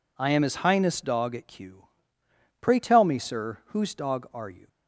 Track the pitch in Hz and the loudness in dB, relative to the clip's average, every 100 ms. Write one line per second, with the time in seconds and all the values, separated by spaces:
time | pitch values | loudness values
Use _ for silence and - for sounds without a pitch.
0 | _ - 135 147 143 - 175 196 185 - | _ -6 0 2 0 0 2 2 0 -2
1 | 135 120 120 120 - - 92 95 _ _ | -4 -4 -4 -8 -16 -20 -20 -20 _ _
2 | _ _ _ _ _ _ - 254 - 233 | _ _ _ _ _ _ 2 2 6 6
3 | 190 131 - 117 110 107 _ 208 208 - | 6 0 -6 -8 -8 -10 _ -6 -6 -6
4 | 143 131 - 120 104 90 104 _ | -6 -6 -8 -14 -14 -16 -20 _